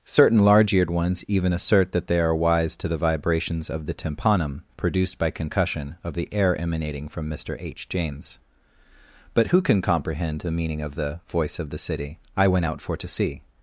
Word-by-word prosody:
Certain 115 - +6
large 105 +1 +7
eared 90 -3 +4
ones 85 +1 0
even 95 -3 +1
assert 95 +1 +3
that 90 0 -2
they 85 - +2
are 80 -1 +2
wise 85 0 +2
to - - -4
the 80 0 -2
vibrations 80 0 -1
of 80 -1 -5
the - - -3
tympanum 80 -2 -1
produced 95 0 -1
by 80 - +2
concussion 75 -1 -3
of 85 - -6
the 85 - -3
air 95 -5 +2
emanating 80 -3 -4
from 75 0 -7
Mister 80 - -5
H. - - -9
James. 80 -6 -4 1.0
But 115 - +4
who 180 +1 +5
can 100 - +2
comprehend 80 -2 -1
the 85 - -4
meaning 80 -2 -3
of 75 -1 -7
the 75 +2 -4
voice 80 -2 -1
of 80 -4 -5
the - - -7
city? 70 +3 -3 0.2
I 95 0 +5
went 90 -2 +3
out 80 -1 -3
for - - -4
to - - -7
see. - - 0
85 Hz, 200 wpm, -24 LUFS, 80-90 Hz, 1.0 s, large